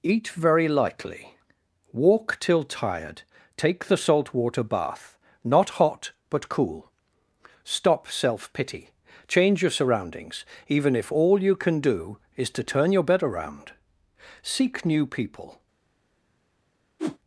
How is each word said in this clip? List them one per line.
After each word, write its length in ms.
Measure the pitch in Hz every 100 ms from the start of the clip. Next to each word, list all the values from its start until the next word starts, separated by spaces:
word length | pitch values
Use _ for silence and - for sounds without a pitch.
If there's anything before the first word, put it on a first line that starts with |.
Eat 260 | 170 220 -
very 380 | - 160 160 160
lightly, 680 | 143 104 - 90 - - _ _ _ _ _ _
walk 460 | 113 160 220 - -
till 240 | - 170
tired, 580 | 135 - 107 87 80 78 - _ _
take 300 | - 160 180
the 120 | - 185
salt 360 | - 147 135
water 300 | 127 120 120
bath, 560 | 107 98 78 - - _ _ _
not 340 | 117 147 196 -
hot 300 | 151 - - _ _
but 180 | 151 -
cool. 420 | - 104 78 - _ _ _ _ _ - _
Stop 440 | - - 190 160 -
self 440 | - 135 110 -
pity, 380 | - 131 - - _ _ - -
change 340 | 180 190 185
your 80 | 175
surroundings, 760 | - 131 110 87 - 80 - - - -
even 280 | 143 143
if 160 | 123 -
all 280 | 151 170 202
you 160 | 190
can 240 | 190 180 156
do 380 | 143 98 87 98 _
is 140 | - 123
to 140 | -
turn 280 | 131 139 160
your 120 | 196
bed 180 | 156 185
around. 520 | 151 87 76 71 - - _ _ _ _ - -
Seek 420 | - - 262 -
new 200 | 170 151
people. 560 | 143 - 104 - - - _ _ _ _ _ _ _ _ _ _ _ _ _ _ - -